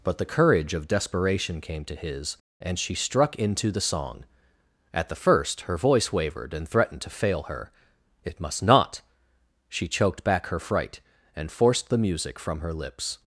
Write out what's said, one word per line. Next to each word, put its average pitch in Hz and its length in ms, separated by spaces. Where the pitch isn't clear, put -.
But 90 140
the 92 80
courage 101 480
of 78 140
desperation 95 720
came 78 240
to 76 100
his, 71 420
and 90 180
she - 160
struck 143 400
into 104 360
the 101 100
song. 69 440
At 82 160
the - 60
first - 460
her 90 160
voice 123 340
wavered 78 420
and 78 140
threatened - 340
to - 80
fail 90 340
her. - 280
It - 160
must - 220
not. 107 400
She - 180
choked - 360
back 92 240
her 85 120
fright - 420
and 78 160
forced - 380
the 120 80
music 90 420
from 78 200
her 82 140
lips. - 460